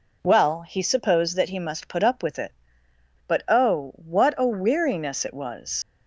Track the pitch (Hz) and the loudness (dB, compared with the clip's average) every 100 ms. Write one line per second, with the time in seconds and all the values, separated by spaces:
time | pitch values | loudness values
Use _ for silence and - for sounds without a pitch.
0 | _ _ 180 214 151 165 165 190 180 262 | _ _ 4 6 4 0 -6 -6 -2 0
1 | - 170 170 180 180 185 170 156 - 175 | 2 2 2 0 -2 -2 -6 -8 -8 0
2 | 214 254 170 - 101 _ _ _ _ _ | 0 0 -6 -6 -10 _ _ _ _ _
3 | _ _ - 170 - 233 247 165 139 - | _ _ -4 -2 2 2 4 0 -4 -16
4 | 160 175 269 277 254 202 196 311 320 180 | -4 2 2 2 -2 0 0 0 0 -2
5 | 147 139 - 139 131 98 - - - _ | -6 -6 -8 -8 -10 -10 -10 -10 -10 _